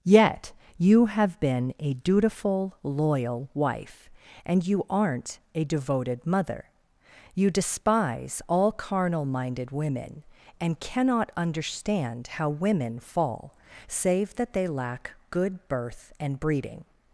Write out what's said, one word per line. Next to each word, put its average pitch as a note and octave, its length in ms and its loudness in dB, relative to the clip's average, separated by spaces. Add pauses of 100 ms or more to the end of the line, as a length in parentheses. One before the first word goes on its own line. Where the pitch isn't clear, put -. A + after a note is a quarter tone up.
Yet F#3 500 6 (240)
you G#3+ 300 8
have G#3 320 0
been B2+ 400 0
a C#3+ 140 -2
dutiful, F#3+ 880 0
loyal C3+ 680 0
wife, B2+ 560 -4 (360)
and F3 200 2
you F#3+ 240 0
aren't F#3 500 -2 (140)
a D#3+ 100 0
devoted C3 640 -2
mother. F3+ 400 -2 (680)
You F#3+ 160 2
despise E3 1000 -2
all F#3+ 240 2
carnal F3+ 540 -2
minded B2+ 460 -4
women, D3 520 -4 (360)
and E3 200 -2
cannot B3 560 0
understand D#3 920 -4
how D#3 220 -4
women D3 500 0
fall - 560 -4 (320)
save F#3+ 480 -2
that - 180 -4
they F#3 140 0
lack B2 440 -6 (180)
good F#3 380 -2
birth A#2+ 520 -6
and C#3 200 -4
breeding. D3+ 440 -2 (300)